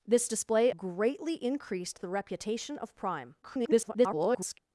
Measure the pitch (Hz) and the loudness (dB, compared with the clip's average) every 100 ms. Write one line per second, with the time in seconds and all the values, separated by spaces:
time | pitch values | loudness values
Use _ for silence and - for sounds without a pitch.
0 | - 233 - 220 - 220 240 165 190 175 | 4 2 4 -4 2 4 4 2 -6 0
1 | 220 285 311 330 240 285 - 185 175 - | 0 0 -6 -4 -2 -4 -4 -6 -6 -10
2 | 180 196 - 185 214 226 - 294 226 _ | -6 -6 -4 -8 -4 -4 -6 -10 -10 _
3 | 202 160 123 - - 269 233 226 - 214 | -4 -4 -8 -18 -8 -4 4 4 4 2
4 | 247 156 180 247 185 - _ | 2 4 2 0 -2 -10 _